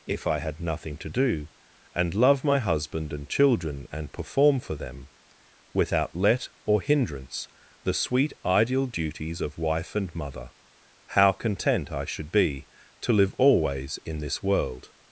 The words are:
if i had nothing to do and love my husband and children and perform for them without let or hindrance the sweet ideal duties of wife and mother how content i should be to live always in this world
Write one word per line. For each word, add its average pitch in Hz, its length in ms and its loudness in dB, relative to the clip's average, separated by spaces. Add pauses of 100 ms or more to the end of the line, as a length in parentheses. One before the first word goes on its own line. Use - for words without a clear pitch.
if - 220 -4
i 78 120 0
had 78 200 -6
nothing 78 400 -4
to 80 100 -8
do 78 400 0 (460)
and 85 200 0
love 131 300 4
my 139 160 2
husband 80 520 -2
and 71 160 -6
children 85 640 0
and 76 200 -6
perform 139 480 2
for - 160 -6
them 65 340 -10 (640)
without 85 420 0
let 101 320 2 (180)
or 104 160 4
hindrance 80 640 -2 (360)
the 90 100 0
sweet 131 400 0 (100)
ideal 117 420 2
duties 82 560 -4
of 73 160 -4
wife 80 380 -2
and 98 180 -2
mother 67 360 -8 (560)
how 98 260 4
content 101 600 -2
i 73 140 -4
should - 260 -8
be 76 380 2 (320)
to - 120 -2
live 98 260 4
always 78 680 2
in 78 140 -4
this 73 240 -6
world 73 500 0 (200)